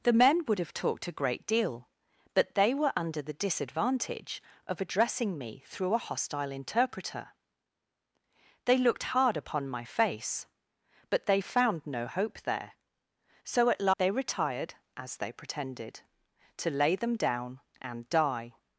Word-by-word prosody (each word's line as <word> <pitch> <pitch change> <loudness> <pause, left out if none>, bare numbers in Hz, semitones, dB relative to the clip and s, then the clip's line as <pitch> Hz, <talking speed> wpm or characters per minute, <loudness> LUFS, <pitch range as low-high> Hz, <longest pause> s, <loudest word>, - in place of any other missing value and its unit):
The 240 - +5
men 270 +8 +7
would 215 -2 +3
have 175 -3 -4
talked - - -2
a 175 - -7
great 130 -3 -1
deal, 205 - 0 0.5
but - - +3
they 205 +5 +6
were 285 0 +2
under 160 -2 -2
the 150 +1 -8
disadvantage 200 - -1 0.2
of - - -4
addressing 215 - +1
me 120 -1 -9
through 185 +2 -2
a 230 - +3
hostile 145 -2 -3
interpreter; 175 - -2 1.3
they 250 +1 +6
looked 250 -2 +2
hard 255 -3 +4
upon 140 -3 -4
my 120 -2 -5
face, 225 - 0 0.6
but - - +1
they 195 0 +5
found 220 - +2
no 120 -5 -4
hope 200 - -3
there; - - -3 0.7
so 240 -1 +3
at 195 -4 +3
they 185 0 +3
retired 265 +5 -2 0.2
as - - -8
they - - -4
pretended, 130 -6 -8 0.6
to 170 - 0
lay 145 +3 +3
them 235 +4 0
down 125 - -1 0.2
and 120 -2 -8
die. 130 -8 +1
185 Hz, 145 wpm, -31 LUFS, -, 1.3 s, men